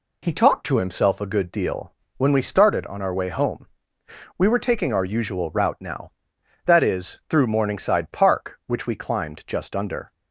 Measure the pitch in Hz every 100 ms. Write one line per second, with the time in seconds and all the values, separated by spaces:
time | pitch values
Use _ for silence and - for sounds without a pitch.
0 | _ _ - 147 240 - - 127 92 -
1 | 101 - 98 104 87 104 87 - - _
2 | _ _ 139 139 127 - 208 110 - 101
3 | 98 92 92 87 139 80 - _ _ _
4 | _ - - - 196 233 - 240 156 104
5 | 95 110 104 95 82 98 95 - 92 -
6 | - _ _ _ _ _ - 170 123 92
7 | 90 - _ 156 123 110 104 101 - 90
8 | 82 - 196 - - - - 120 - 113
9 | - 113 78 76 - 98 - 98 101 76
10 | - _ _